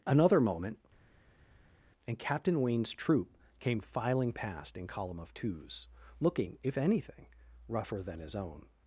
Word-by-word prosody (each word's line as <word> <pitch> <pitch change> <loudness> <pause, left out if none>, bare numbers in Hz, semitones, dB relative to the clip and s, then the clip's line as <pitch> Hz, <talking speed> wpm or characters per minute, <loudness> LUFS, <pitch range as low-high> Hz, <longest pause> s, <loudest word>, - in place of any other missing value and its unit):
Another 155 +6 +9
moment, 95 -2 0 1.3
and 115 -1 -3
Captain 150 - +1
Wayne's 120 -3 +2
troop - - +2 0.2
came 120 -4 0
filing 125 +3 +1
past 90 -11 -7
in 90 0 -8
column 90 -3 -6
of 85 +1 -14
twos, 75 - -6 0.3
looking, - - +1
if 135 +1 -1
anything, 190 +10 +1 0.4
rougher 105 -3 -3
than 85 -3 -9
his 80 +5 -5
own. 85 -7 -8
110 Hz, 135 wpm, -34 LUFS, 90-130 Hz, 1.3 s, Another